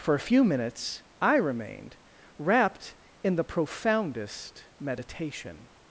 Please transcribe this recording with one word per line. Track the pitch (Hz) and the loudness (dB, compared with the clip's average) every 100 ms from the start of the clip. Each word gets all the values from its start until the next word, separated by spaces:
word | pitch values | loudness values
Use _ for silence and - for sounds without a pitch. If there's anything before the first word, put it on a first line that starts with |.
For | - | 2
a | 143 | 0
few | - 254 | 4 6
minutes | 233 135 117 - - - - - | 6 2 -2 -6 -12 -12 -18 -2
I | 190 | 2
remained | 285 160 117 107 101 107 - _ - - - | 4 2 -2 -6 -12 -16 -20 _ -20 -20 -6
wrapped | 151 240 202 - - - - - | 2 4 4 0 -18 -18 -20 -4
in | 196 | 0
the | 170 | 0
profoundest | 160 175 156 - 226 220 185 117 104 - - - - - | 0 -2 -2 -2 0 0 0 -6 -8 -10 -14 -18 -20 -10
meditation. | 143 123 127 - 160 - 95 82 113 - - | -6 -6 -8 -8 -8 -8 -12 -16 -20 -20 -20